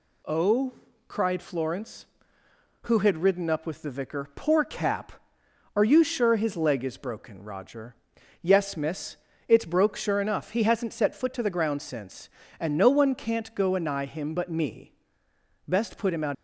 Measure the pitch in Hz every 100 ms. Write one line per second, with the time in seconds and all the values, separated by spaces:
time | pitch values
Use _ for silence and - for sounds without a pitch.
0 | _ _ - 160 185 240 262 - _ _
1 | _ - 185 185 - 175 160 180 220 -
2 | - _ _ _ _ _ _ _ - 226
3 | 202 165 185 180 165 156 - 147 151 127
4 | 131 143 143 - - 311 302 - 156 101
5 | - - _ _ _ _ _ - 214 311
6 | 302 - 240 220 220 175 156 139 127 -
7 | 131 107 - 98 104 98 95 113 113 -
8 | _ _ _ _ 170 196 202 160 147 185
9 | - - _ _ - 226 170 175 208 214
10 | - 202 202 180 - 233 214 226 226 -
11 | 214 - 247 - 208 175 156 143 - 120
12 | 98 - - _ - - 139 147 226 277
13 | 277 254 - 226 220 - 190 185 160 139
14 | 139 151 147 160 175 165 143 110 - _
15 | _ _ _ _ _ _ - 180 220 -
16 | 196 165 147 139